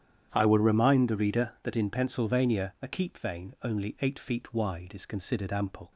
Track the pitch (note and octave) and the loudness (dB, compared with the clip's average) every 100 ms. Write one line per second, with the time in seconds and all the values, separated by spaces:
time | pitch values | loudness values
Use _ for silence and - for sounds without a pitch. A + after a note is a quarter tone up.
0 | _ _ _ A2 G#2+ G#2+ A2 G#2+ B2 C#3 | _ _ _ 4 6 6 6 6 6 4
1 | A#2+ G#2+ G#2 A2 A2+ _ B2+ A#2 G#2 B2+ | 2 0 0 0 -2 _ -4 -2 -2 -2
2 | B2+ - A2 B2+ B2+ G#2+ G2 _ B2+ - | -2 -2 0 2 2 0 -2 _ -10 -6
3 | F3+ - G#2 F2 F#2+ - B2 G#2+ G#2 - | -6 -6 -8 -6 -10 -8 -4 -2 -4 -4
4 | C3+ C3+ - A#2+ - A2+ G#2 E2+ F2+ G2+ | -4 -4 -6 -6 -4 -2 -2 -4 -10 -12
5 | - G#2 - A2+ F#2+ G2+ G2+ - F#2 | -8 -8 -4 -4 -2 -4 -4 -8 -18